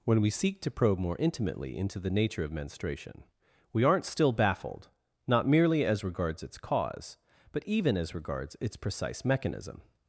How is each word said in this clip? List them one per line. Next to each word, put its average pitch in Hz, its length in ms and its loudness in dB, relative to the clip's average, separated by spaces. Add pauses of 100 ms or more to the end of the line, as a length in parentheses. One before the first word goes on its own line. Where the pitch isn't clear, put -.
When 113 180 6
we 104 80 4
seek 196 320 -2
to 147 100 -4
probe 104 280 2
more 87 180 0
intimately 76 580 -2
into 98 240 -2
the 92 100 -2
nature 104 340 0
of 76 80 -4
menstruation - 720 -8 (480)
we 113 120 2
aren't 170 200 4
still 147 280 2
baffled, 104 560 0 (400)
not 120 180 4
merely 160 380 4
as 98 180 0
regards 87 400 -4
its - 160 -12
cause, - 600 -4 (340)
but 151 140 -6
even 185 300 2
as 82 180 -4
regards 71 460 -8
its - 160 -6
precise - 480 -6
mechanism. 120 580 -4 (260)